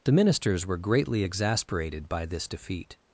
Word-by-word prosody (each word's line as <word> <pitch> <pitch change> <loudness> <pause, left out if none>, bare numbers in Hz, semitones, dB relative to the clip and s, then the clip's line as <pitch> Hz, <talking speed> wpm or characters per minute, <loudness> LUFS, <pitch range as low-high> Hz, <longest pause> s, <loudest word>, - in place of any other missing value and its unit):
The 130 - +3
ministers 140 - +5
were 90 -2 -3
greatly 110 +2 +2
exasperated 95 -6 -1
by 85 -2 -3
this 80 -1 -5
defeat. 90 -4 -9
95 Hz, 155 wpm, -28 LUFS, 85-115 Hz, -, ministers